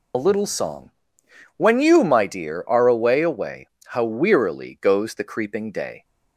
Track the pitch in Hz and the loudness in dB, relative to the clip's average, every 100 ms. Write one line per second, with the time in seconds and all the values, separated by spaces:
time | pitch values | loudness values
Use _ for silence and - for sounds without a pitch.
0 | _ 127 160 202 202 - 87 71 - _ | _ -2 0 0 -2 -4 -6 -6 -18 _
1 | _ _ _ - - - 190 233 311 339 | _ _ _ -20 -20 0 2 4 4 4
2 | 190 123 98 95 76 82 - 120 123 117 | 6 2 2 -6 -8 -8 -2 2 4 4
3 | 117 135 170 117 78 65 - _ - 123 | 2 2 0 -4 -8 -10 -20 _ -10 -4
4 | 117 113 190 175 95 69 64 69 101 98 | -4 -2 2 2 2 -4 -14 -2 0 0
5 | 110 - 107 - 104 110 110 87 65 58 | -2 -10 -10 -8 -8 -8 -8 -8 -10 -12
6 | _ _ _ | _ _ _